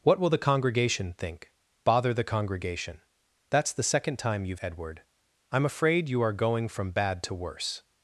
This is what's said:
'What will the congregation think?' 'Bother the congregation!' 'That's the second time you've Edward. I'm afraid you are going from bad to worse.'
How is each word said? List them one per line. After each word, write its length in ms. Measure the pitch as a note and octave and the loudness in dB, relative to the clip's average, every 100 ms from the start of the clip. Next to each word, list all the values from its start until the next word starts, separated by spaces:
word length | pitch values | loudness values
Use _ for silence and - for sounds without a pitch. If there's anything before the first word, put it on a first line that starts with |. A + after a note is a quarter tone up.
'What 160 | D3+ F#3 | 6 4
will 100 | F3 | 4
the 80 | D#3 | 2
congregation 760 | - C#3 B2+ A#2+ A#2+ - F2+ | 4 2 2 2 2 0 -4
think?' 380 | - F2 D#2+ - _ _ _ | -6 -8 -8 -18 _ _ _
'Bother 300 | - A#2+ B2 | 4 4 4
the 100 | A#2 | 0
congregation!' 760 | A2+ A2 G#2 F#2+ F2+ E2+ - D#2+ _ _ _ _ _ | 0 -2 -2 -4 -4 -6 -8 -12 _ _ _ _ _
'That's 220 | C#3+ D3 | 0 2
the 120 | - | -2
second 340 | A#2 C#3+ - C3+ | 0 0 -2 -4
time 280 | A#2 G#2 | -2 -2
you've 160 | F#2 F#2 | -4 -6
Edward. 420 | F2+ E2 E2 D#2+ _ _ _ _ _ | -8 -8 -10 -12 _ _ _ _ _
I'm 160 | B2+ C#3+ | 0 0
afraid 420 | - D#3+ E3+ D#3 | 2 2 2 0
you 140 | B2 | 0
are 100 | A2+ | 0
going 360 | G2+ A2+ A#2 A2+ | 2 0 0 -2
from 240 | - F#2+ | -4 -2
bad 300 | F2+ G2+ F#2 | 0 0 -2
to 100 | - | -6
worse.' 480 | F#2 F2 - - - _ _ | -8 -8 -8 -8 -10 _ _